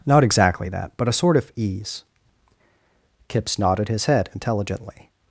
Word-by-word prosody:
"Not 145 0 +7
exactly 95 -6 +3
that, 95 - -8
but 125 - -1
a 120 - +2
sort 175 +3 +4
of 135 - -3
ease." 105 -2 -6 1.2
Kipps - - -2
nodded 95 +3 +1
his 110 -2 -2
head 145 -3 +2
intelligently. 105 -4 -6
110 Hz, 145 wpm, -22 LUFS, 100-130 Hz, 1.2 s, Not